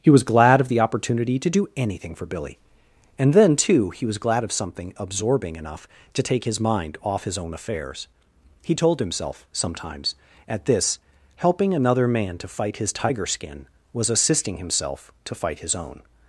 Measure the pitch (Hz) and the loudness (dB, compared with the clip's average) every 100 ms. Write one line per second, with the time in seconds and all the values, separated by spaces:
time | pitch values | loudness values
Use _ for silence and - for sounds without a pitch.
0 | - 139 131 117 120 135 127 117 113 113 | 10 8 8 6 8 6 4 2 2 -2
1 | - 117 117 127 180 190 202 - 117 90 | -2 -2 0 -2 0 0 -2 -4 -4 -4
2 | 85 85 82 87 71 - _ _ _ _ | -10 -12 -8 -8 -8 -12 _ _ _ _
3 | _ - 135 175 202 147 - 165 92 - | _ 2 4 6 6 4 4 4 2 -4
4 | 117 104 117 117 113 - 95 92 90 - | -6 -2 0 0 -2 -6 -8 -8 -14 -10
5 | 98 98 110 135 87 80 78 78 - - | -8 -4 0 0 -2 -10 -12 -14 -18 -20
6 | _ - - 127 117 104 113 107 80 - | _ -6 -2 -2 -2 -2 0 0 -4 -6
7 | 107 98 107 92 85 80 - 98 67 - | -4 -4 -4 -8 -8 -10 -8 -8 -8 -12
8 | - _ _ _ _ _ - 156 165 170 | -16 _ _ _ _ _ -4 0 2 0
9 | 98 - 73 - _ - 90 80 82 73 | -4 -6 -8 -10 _ -6 -6 -6 -12 -8
10 | 71 - _ - - 107 - 107 - - | -10 -10 _ -20 -8 -4 0 2 0 -6
11 | _ _ _ _ 175 180 196 175 123 123 | _ _ _ _ 0 2 0 2 2 2
12 | 123 117 98 87 - - 107 - 107 - | 2 0 -4 -8 -10 -6 -6 -4 -6 -2
13 | - 110 87 - 82 71 67 _ _ 120 | -4 -2 -4 -6 -10 -14 -18 _ _ -4
14 | 113 110 - 156 - 82 87 - 71 69 | 0 0 2 0 -2 -8 -6 -4 -4 -8
15 | - _ - - 85 76 85 95 73 - | -14 _ -12 -6 -6 -6 -6 -6 -8 -14
16 | _ _ | _ _